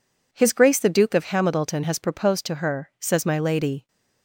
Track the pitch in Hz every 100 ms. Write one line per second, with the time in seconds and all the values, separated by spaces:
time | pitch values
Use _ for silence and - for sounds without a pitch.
0 | _ _ _ - 240 - 262 269 208 175
1 | 214 170 - 190 185 160 151 151 160 160
2 | 180 - 202 196 - 151 160 139 143 _
3 | - 170 170 151 160 160 147 139 _ _
4 | _ _